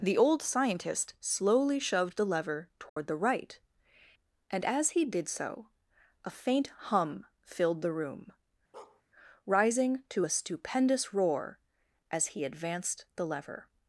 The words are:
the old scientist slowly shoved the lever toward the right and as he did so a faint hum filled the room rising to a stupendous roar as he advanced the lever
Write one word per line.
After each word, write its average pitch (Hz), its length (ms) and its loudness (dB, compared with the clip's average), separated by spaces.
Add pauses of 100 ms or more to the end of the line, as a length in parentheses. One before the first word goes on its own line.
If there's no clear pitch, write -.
the 190 160 4
old 294 240 6
scientist 190 800 -2
slowly 269 580 2
shoved 180 380 0
the - 80 2
lever 160 440 -4 (100)
toward - 260 -8
the 156 100 -2
right 214 440 -2 (920)
and 190 160 -2
as 294 260 0
he 330 140 2
did 180 240 -2
so - 400 -8 (560)
a 180 60 -6
faint 269 380 0 (200)
hum 165 380 0 (160)
filled 165 400 0
the 175 80 0
room 156 420 -6 (1120)
rising 233 640 2
to 190 140 0
a 170 80 2
stupendous 262 840 0
roar 170 440 0 (520)
as 165 160 -2
he - 180 -6
advanced 170 680 -6
the 180 100 -4
lever 143 440 -8 (200)